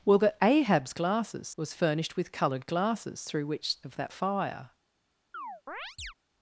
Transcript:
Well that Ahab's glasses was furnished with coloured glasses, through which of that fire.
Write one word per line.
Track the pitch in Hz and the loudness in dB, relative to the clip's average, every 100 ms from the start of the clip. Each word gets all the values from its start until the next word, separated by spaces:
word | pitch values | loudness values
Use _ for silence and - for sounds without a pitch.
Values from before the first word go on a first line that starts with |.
Well | - 196 | 6 6
that | 208 - | 6 4
Ahab's | 202 294 240 160 131 | 6 6 6 4 2
glasses | - 170 220 214 - - - | -2 0 0 -4 -8 -12 -8
was | 156 | -8
furnished | - 165 151 160 - | 0 0 0 -2 -4
with | 170 | -6
coloured | - 156 131 - | 0 0 0 -2
glasses, | 170 208 220 - - | 0 0 -2 -6 -10
through | - 156 147 | -6 -4 -2
which | 151 - - | -4 -4 -6
of | 139 | -8
that | - 139 | -8 -8
fire. | - 185 196 160 - 123 _ _ _ _ _ _ - 988 762 - 427 719 1077 1077 - _ _ | -2 -2 0 -4 -6 -14 _ _ _ _ _ _ -14 -14 -14 -12 -12 -12 -12 -16 -16 _ _